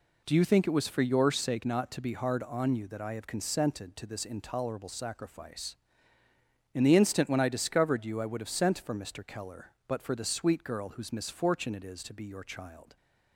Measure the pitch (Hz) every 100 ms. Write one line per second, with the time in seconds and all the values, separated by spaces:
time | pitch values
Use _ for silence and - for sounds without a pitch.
0 | _ _ - 151 175 202 180 156 - -
1 | 127 131 135 - - 113 120 120 127 -
2 | 127 101 127 127 113 120 131 120 101 104
3 | 107 110 - 110 - - 151 - 95 -
4 | 107 110 - 113 - 123 120 107 95 -
5 | 120 110 107 - 80 82 - - _ _
6 | _ _ _ _ _ _ _ 127 131 175
7 | 202 - 143 135 131 123 - 165 160 123
8 | 110 110 110 117 110 - 180 185 - 107
9 | 95 - - 110 95 87 - _ - 131
10 | - 120 110 - 170 165 - 110 98 -
11 | 107 110 - - 175 175 - 98 92 90
12 | - 107 104 95 92 - 90 80 - _
13 | _ _ _